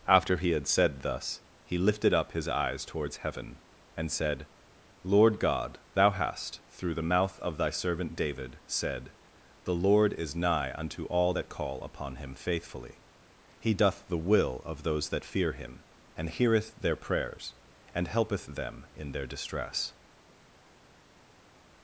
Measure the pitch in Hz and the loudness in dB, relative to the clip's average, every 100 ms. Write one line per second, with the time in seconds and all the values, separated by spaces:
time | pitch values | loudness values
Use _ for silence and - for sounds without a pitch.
0 | - 92 - 90 87 78 71 - 85 67 | 8 6 6 0 2 0 0 4 4 2
1 | 69 64 - - - - - 87 98 107 | -4 -4 -8 -12 -16 -20 -6 2 2 4
2 | 107 87 78 82 78 65 67 69 - 80 | 4 4 0 -4 -2 -2 -2 -4 -6 -6
3 | 73 - 80 - 57 - - - - - | -6 -4 -6 -6 -12 -14 -20 -20 -14 -6
4 | 80 - 78 69 71 - - - - - | -4 -2 -2 -2 -8 -20 -20 -20 -20 -12
5 | 92 101 113 104 85 67 60 - - 95 | 4 6 6 6 0 0 -4 -10 -4 4
6 | 101 95 76 - - - - - 90 78 | 4 4 -4 -4 -12 -14 -20 -6 -4 -2
7 | 80 90 95 - 87 76 78 - 92 85 | 2 2 2 -2 -6 -2 -2 0 -2 -2
8 | 85 80 78 67 65 64 - - 80 65 | -4 -2 -4 -4 -10 -12 -8 -4 -4 -6
9 | 64 - - - - - - 87 95 107 | -10 -20 -20 -20 -20 -10 -4 2 6 6
10 | 107 - 80 82 87 78 67 - 78 - | 4 2 -4 0 0 2 -2 -6 -8 -6
11 | - 90 90 90 80 - 73 67 - - | -2 2 2 2 -4 -6 -6 -6 -10 -8
12 | 69 65 69 67 - 85 - 65 60 - | -10 -8 -10 -8 -4 -4 -4 -14 -14 -16
13 | - - - - - - 113 98 101 - | -20 -20 -20 -20 -20 -4 0 4 4 2
14 | - 85 82 104 73 64 76 73 78 78 | -4 -2 4 4 4 -2 -8 -4 -2 -2
15 | - 76 - 98 85 67 60 62 - - | -2 -4 -2 0 0 -2 -10 -14 -20 -20
16 | - - 82 - 120 110 104 - 90 76 | -16 -8 -6 2 4 4 2 -2 0 0
17 | - 87 62 - - - - - - 90 | 0 -2 -2 -8 -16 -16 -20 -20 -8 -4
18 | 90 117 110 101 - 71 62 58 - - | -2 0 0 -2 -6 -8 -8 -10 -16 -12
19 | 73 69 67 69 - 73 62 - - - | -8 -6 -8 -8 -8 -6 -6 -6 -8 -12
20 | - - - - - - - - - - | -20 -20 -20 -20 -20 -20 -20 -20 -20 -20
21 | - - - - - - - - | -20 -20 -20 -20 -20 -20 -20 -20